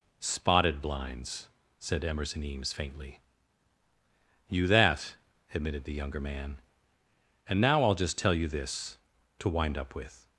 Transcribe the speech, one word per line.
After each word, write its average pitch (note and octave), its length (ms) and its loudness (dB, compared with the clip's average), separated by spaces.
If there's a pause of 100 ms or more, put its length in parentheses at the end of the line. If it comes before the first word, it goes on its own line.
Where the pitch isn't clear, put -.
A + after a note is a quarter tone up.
(180)
"'Spotted E2+ 640 2
blinds,' C2 680 -8 (300)
said D#2 240 -4
Emerson D2+ 400 -4
Eames C#2 300 -8
faintly. C#2 480 -10 (1300)
"'You F2+ 200 2
that,' F#2+ 480 4 (380)
admitted D2+ 300 -4
the D2+ 100 -6
younger C#2+ 260 -6
man, C#2+ 380 -6 (880)
'and G2 120 2
now C#3 240 6
I'll G#2 100 6
just F2 240 0
tell F#2 160 4
you E2 140 0
this D2 500 -6 (420)
to G2+ 100 0
wind D#2 280 0
up C2+ 160 -8
with. - 320 -12 (120)